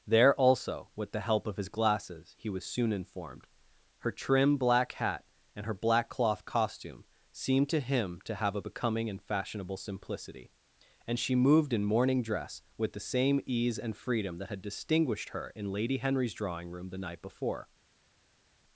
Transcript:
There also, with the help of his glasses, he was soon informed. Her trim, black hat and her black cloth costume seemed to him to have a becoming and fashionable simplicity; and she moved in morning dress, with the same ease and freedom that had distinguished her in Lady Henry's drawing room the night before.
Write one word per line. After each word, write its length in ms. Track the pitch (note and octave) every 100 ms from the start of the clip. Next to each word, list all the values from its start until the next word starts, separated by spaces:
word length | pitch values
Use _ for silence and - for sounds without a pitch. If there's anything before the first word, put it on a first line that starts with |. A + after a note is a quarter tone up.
| -
There 260 | A2 C3
also, 560 | C3 B2+ C3 - D#2 -
with 160 | - G#2
the 80 | G#2
help 260 | G2 A2 A2
of 100 | G2+
his 120 | F#2
glasses, 680 | A2 A2 G#2 - E2 E2 _
he 120 | G#2+
was 160 | F#2
soon 260 | - - A#2
informed. 540 | G2+ F2+ F#2 D#2 B1+ - _ _ _ _ _
Her 120 | A#2
trim, 460 | - - C3+ C#3 D3
black 360 | B2 A#2+ B2
hat 320 | - A2+ E2 _ _ _
and 100 | G#2
her 80 | G#2+
black 360 | G2 A2+ A2+ A2+
cloth 360 | - A#2 G2+
costume 600 | - A#2+ G#2+ - E2 B1 - _ _
seemed 380 | - - C3+ C#3
to 100 | D#3+
him 400 | B2 C3+ G2 F2
to 100 | -
have 200 | G2+ G#2+
a 60 | G2
becoming 500 | - - A#2+ A2 A2+
and 120 | F#2+
fashionable 560 | - G2+ G2 G#2+ F#2 F#2+
simplicity; 760 | - G2 - G2+ - C#2 - _ _ _ _ _
and 140 | - A#2+
she 160 | -
moved 380 | B2+ C3 D#3 D3
in 100 | A2+
morning 400 | G#2 A2 B2+ C3
dress, 400 | A2+ F#2+ D2+ - _ -
with 160 | A2
the 80 | -
same 400 | - B2 C3+ C#3
ease 320 | - A#2+ A#2+ A2+
and 200 | A#2 G#2
freedom 400 | - A#2 F#2+ F2
that 140 | F#2
had 100 | G2+
distinguished 680 | G#2 - - D#3+ D3 G#2+ -
her 200 | F2+ C2 -
in 160 | G2+
Lady 240 | G2 A#2 C3
Henry's 360 | C3+ C3+ B2
drawing 380 | - G2 E2+ F2
room 200 | F2 F#2
the 80 | F#2+
night 220 | F#2 E2+
before. 480 | G2 - B2 D2 G#1 _ _ _ _ _ _ _ _ _ _